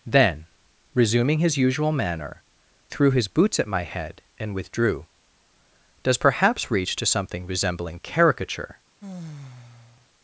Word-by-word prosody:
"Then, 95 Hz, -, +4 dB, 0.5 s
resuming 120 Hz, +5 st, +3 dB
his 165 Hz, -2 st, +2 dB
usual 135 Hz, +4 st, +2 dB
manner, 85 Hz, -, -4 dB, 0.4 s
threw 140 Hz, -1 st, +2 dB
his 125 Hz, -5 st, +1 dB
boots 175 Hz, -, +2 dB
at -, -, +1 dB
my 95 Hz, -3 st, -2 dB
head 80 Hz, -, -9 dB, 0.2 s
and 105 Hz, -2 st, -6 dB
withdrew," 110 Hz, +4 st, -2 dB, 1.0 s
does 130 Hz, -1 st, +3 dB
perhaps 180 Hz, -, +2 dB
reach 95 Hz, -4 st, 0 dB
to -, -, -4 dB
something 95 Hz, -3 st, 0 dB
resembling 90 Hz, -2 st, -3 dB
caricature. 165 Hz, -, 0 dB
115 Hz, 115 wpm, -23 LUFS, 90-140 Hz, 1.0 s, Then